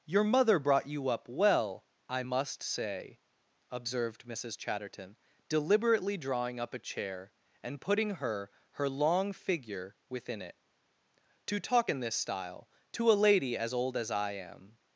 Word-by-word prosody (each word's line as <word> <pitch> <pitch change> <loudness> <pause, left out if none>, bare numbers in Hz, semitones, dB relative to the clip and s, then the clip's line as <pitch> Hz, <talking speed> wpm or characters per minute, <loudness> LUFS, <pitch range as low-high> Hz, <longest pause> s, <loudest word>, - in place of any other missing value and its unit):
"Your 200 +6 +4
mother 225 -1 +6
brought 140 -2 +3
you 145 -2 -3
up 120 - -2
well, 125 - +3 0.2
I 130 0 -1
must 130 +2 -2
say," - - -4 0.5
observed 120 -2 -4
Missus 120 -2 -6
Chatterton, 100 -1 -7 0.3
deliberately 200 +6 +3
drawing 125 -6 -3
up 120 - -5
a - - -5
chair 95 +1 -6 0.3
and 145 - -7
putting 205 0 +1
her 110 - -3 0.2
her 140 -1 -1
long 165 +8 +2
figure 105 - -4
within 125 -3 -6
it, - - -11 0.9
"to 205 - 0
talk 240 +2 +3
in 135 - 0
this 115 -1 -2
style 95 -4 -4 0.2
to 230 -1 +4
a 215 - +7
lady 200 - +5
as 115 +2 -2
old 125 +1 -1
as 115 0 -2
I 105 0 -1
am." 95 +3 -12
130 Hz, 150 wpm, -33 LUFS, 110-190 Hz, 0.9 s, a